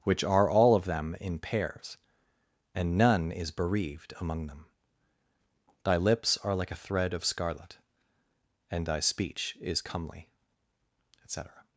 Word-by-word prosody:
Which 95 -2 +2
are 100 +1 +5
all 115 +3 +8
of 100 -3 0
them 80 -2 -4
in 90 -5 -5
pairs, - - -5 0.8
And 90 -1 -1
none 105 -8 +5
is 85 -3 -6
bereaved 85 -4 -3
among 80 -3 -5
them. 75 +2 -17 1.2
Thy 90 -2 +3
lips 110 +6 +3
are 100 -1 0
like 90 -1 -4
a - - -9
thread 90 -2 -1
of 85 -2 -4
scarlet, 85 -4 -3 0.9
And 85 -1 -3
thy 80 -2 -2
speech - - -1
is - - -2
comely, 80 -2 -10 0.9
et - - -26
cetera. - - -10
90 Hz, 145 wpm, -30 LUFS, 80-95 Hz, 1.2 s, all